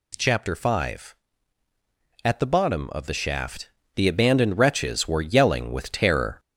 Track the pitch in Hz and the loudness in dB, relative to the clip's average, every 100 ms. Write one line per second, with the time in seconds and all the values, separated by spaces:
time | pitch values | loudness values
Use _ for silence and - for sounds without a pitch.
0 | _ - 131 117 - 82 123 107 65 50 | _ -2 0 0 -2 -2 0 0 -2 -6
1 | - _ _ _ _ _ _ _ _ _ | -16 _ _ _ _ _ _ _ _ _
2 | _ _ 117 - 127 170 190 78 69 71 | _ _ -4 -2 0 2 2 -2 -4 -8
3 | 69 78 - 71 65 - - _ _ - | -8 -6 -4 -6 -6 -12 -18 _ _ 0
4 | 95 85 120 131 113 92 135 - 64 - | 0 4 4 4 2 4 2 2 -6 -4
5 | - 80 78 123 127 65 60 64 - - | -2 -2 2 4 4 2 -4 -8 -8 0
6 | 104 71 55 - _ | 2 2 -2 -8 _